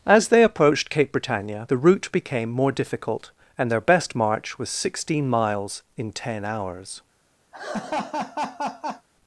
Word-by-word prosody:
As 205 +1 +7
they 230 0 +9
approached 150 -9 +4
Cape 145 -2 +1
Britannia 105 -2 -4
the 135 - +2
route 175 +10 +5
became 125 -11 -2
more 135 +3 +1
difficult, - - -5 0.3
and 125 -3 0
their 115 -1 +1
best 175 -5 +4
march 110 -1 -1
was - - -6
sixteen 150 -4 -2
miles 105 -4 -1 0.2
in 110 -5 -7
ten 110 -3 -7
hours. 95 -4 -8
120 Hz, 130 wpm, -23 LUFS, 110-150 Hz, 0.3 s, they